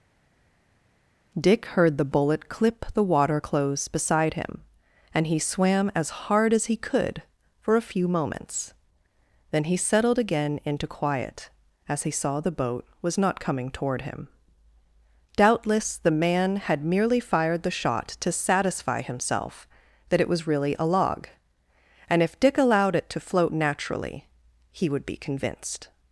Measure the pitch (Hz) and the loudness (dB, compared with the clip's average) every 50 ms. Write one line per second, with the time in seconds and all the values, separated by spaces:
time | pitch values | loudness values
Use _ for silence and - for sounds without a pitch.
0 | _ _ _ _ _ _ _ _ _ _ _ _ _ _ _ _ _ _ _ _ | _ _ _ _ _ _ _ _ _ _ _ _ _ _ _ _ _ _ _ _
1 | _ _ _ _ _ _ _ 170 139 180 214 233 - - - 190 170 165 147 135 | _ _ _ _ _ _ _ 2 4 4 4 4 0 -2 2 4 4 4 4 2
2 | 147 135 143 147 143 143 156 156 - _ - - 220 226 226 _ - - - 220 | -2 2 2 2 2 2 0 -2 -4 _ -2 0 0 0 0 _ -10 -4 0 0
3 | 208 185 165 143 143 143 151 151 - - - 147 143 139 139 139 - - - 160 | 2 4 4 4 4 2 2 -2 -2 -2 0 0 0 0 -2 -4 -6 -6 -6 -6
4 | - - 165 156 160 160 - - - - - - - _ _ _ _ _ _ _ | 0 0 2 2 2 0 -2 -4 -8 -8 -10 -16 -18 _ _ _ _ _ _ _
5 | _ _ - 151 160 160 165 156 - - - - 185 185 190 196 196 196 - 170 | _ _ -2 0 0 2 0 0 -2 -2 0 2 2 4 4 2 0 0 0 -2
6 | 156 - - - - - 208 214 220 226 226 220 - - 226 - - - - 233 | -4 -4 -6 -12 -2 2 2 4 4 4 4 2 2 0 -4 -4 -2 -2 0 0
7 | - - - 156 - _ _ _ _ _ _ _ _ - 214 240 226 - - 190 | 0 0 -4 -8 -16 _ _ _ _ _ _ _ _ 2 2 2 2 0 -2 -2
8 | 180 175 175 170 147 101 - - - - - - - - - _ _ _ _ _ | 0 2 0 0 -2 -2 -6 -8 -10 -10 -10 -10 -10 -12 -16 _ _ _ _ _
9 | _ _ _ _ _ _ _ _ _ _ - 156 151 165 180 180 - - 220 214 | _ _ _ _ _ _ _ _ _ _ -2 -2 0 0 -2 -2 0 2 2 2
10 | 226 240 240 247 - 202 170 147 147 147 147 - _ 147 147 143 - - - - | 4 2 2 0 0 0 0 0 0 -2 -2 -4 _ -4 -4 -4 -6 -8 -6 -4
11 | 151 147 143 127 - - - - - - _ _ _ _ _ _ _ - 147 143 | -2 -2 0 -2 -4 -6 -10 -16 -20 -20 _ _ _ _ _ _ _ -6 -6 -4
12 | - 156 - - - 143 139 147 156 190 156 - 131 120 120 120 - _ _ _ | -4 -4 -4 -2 -2 -2 -2 -2 -2 -4 -2 -2 -2 -2 -2 -6 -8 _ _ _
13 | - 175 170 - 196 185 - - - - 143 131 123 131 - - 143 135 131 123 | -4 -2 0 2 0 0 0 -2 -4 -4 -4 -2 -4 -8 -6 -4 -4 -2 -2 -4
14 | 127 - - - 139 - _ _ _ _ _ _ _ _ _ _ _ _ _ _ | -6 -8 -10 -12 -14 -16 _ _ _ _ _ _ _ _ _ _ _ _ _ _
15 | _ _ _ _ _ _ - - 202 214 233 - - 208 214 220 - - - - | _ _ _ _ _ _ 2 6 6 6 6 4 2 0 0 0 0 -4 -10 0
16 | - 170 156 156 170 175 175 180 185 190 196 196 - - 160 143 147 160 180 196 | 2 2 2 4 2 2 2 2 2 0 -2 -4 -2 -2 -2 0 0 0 0 2
17 | 214 233 247 247 240 - - 165 160 160 170 165 - 185 - - - 143 117 - | 2 2 0 0 0 0 0 0 2 0 -2 -2 -2 -6 -6 -2 -2 0 -2 -2
18 | - - - _ - 180 170 - - - 185 190 196 185 - - - - 120 117 | -4 -8 -12 _ -4 -4 -4 -2 0 2 2 2 2 0 -2 -4 -4 -4 -4 -4
19 | 123 - 123 123 - - 123 101 110 - - - - _ - _ _ _ _ _ | -4 -6 -8 -8 -4 -4 -4 -4 -4 -6 -12 -16 -20 _ -20 _ _ _ _ _
20 | _ _ 180 175 170 - 175 165 160 165 151 143 143 143 - - 160 160 180 190 | _ _ 0 0 2 0 -2 -4 0 -2 0 0 0 -2 -2 -2 0 0 2 2
21 | 165 - - - - - - _ _ _ _ _ _ _ _ _ _ _ _ _ | 2 0 -2 -6 -10 -18 -20 _ _ _ _ _ _ _ _ _ _ _ _ _
22 | - - 175 170 165 165 - _ - 269 269 - 269 247 226 196 196 190 175 156 | -4 0 2 2 2 2 2 _ 2 4 4 4 4 4 4 4 2 2 0 -2
23 | - _ - 156 - - - 180 170 - 165 156 156 147 143 - - - - - | -4 _ -10 -10 -8 0 2 2 2 2 0 0 -2 -2 -2 -4 -6 -6 -6 -6
24 | - - - 143 - _ _ _ _ _ _ _ _ _ _ - 202 151 139 135 | -6 -8 -10 -12 -16 _ _ _ _ _ _ _ _ _ _ -4 -2 -2 -2 -2
25 | 139 - - - - - 139 135 131 110 - _ - - - - - - _ _ | -4 -6 -12 -10 -6 -6 -6 -4 -4 -6 -6 _ -10 -12 -12 -12 -14 -20 _ _
26 | _ _ | _ _